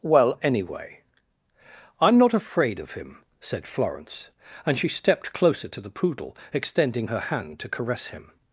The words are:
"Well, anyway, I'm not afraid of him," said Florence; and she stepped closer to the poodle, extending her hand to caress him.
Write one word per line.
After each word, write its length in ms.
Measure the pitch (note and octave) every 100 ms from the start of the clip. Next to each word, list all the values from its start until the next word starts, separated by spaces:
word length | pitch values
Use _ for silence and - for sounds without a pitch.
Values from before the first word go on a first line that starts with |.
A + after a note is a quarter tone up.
"Well, 380 | D#3+ D3+ B2 D3
anyway, 600 | D3 A#2 F2 C#2+ - - _ _ _ _ _ _ - - - _
I'm 180 | E3 A#3+
not 160 | B3
afraid 460 | A3+ - - C3 -
of 140 | -
him," 300 | - C2+ - _ _
said 280 | - G2 -
Florence; 640 | - G#2 C#2+ D#2 - - _ - -
and 120 | - C3+
she 100 | A2
stepped 460 | - - E3 -
closer 360 | - F3 C3+ -
to 120 | -
the 100 | G2
poodle, 460 | - F3+ D3 C2 - -
extending 540 | D3 - - C#3 A#2 G#2+
her 120 | A2
hand 400 | - C#3 D#2 D2+
to 100 | -
caress 380 | - A#2+ A#2+ -
him. 240 | - - _ _